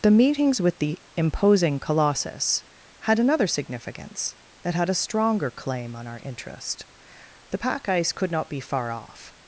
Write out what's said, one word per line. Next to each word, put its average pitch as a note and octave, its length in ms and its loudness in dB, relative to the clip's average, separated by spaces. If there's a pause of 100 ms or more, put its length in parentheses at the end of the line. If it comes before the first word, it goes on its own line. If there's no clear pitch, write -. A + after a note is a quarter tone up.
The G#3+ 80 8
meetings C4+ 480 6
with F3 200 2
the D3+ 200 -2 (160)
imposing E3 640 4
colossus - 840 0 (380)
had A3 180 2
another B3+ 260 4
significance - 880 -8 (280)
that F3 100 -2
had E3+ 160 0
a F#3+ 60 0
stronger G#3+ 560 0
claim A#2+ 440 -6
on A#2 120 -12
our A#2 160 -12
interest - 600 -10 (640)
the G3+ 60 -4
pack B3+ 320 -4
ice F3 240 0
could F3 180 -2
not D#3+ 180 -2
be C#3 120 -6
far B2 300 -4
off. - 420 -12 (160)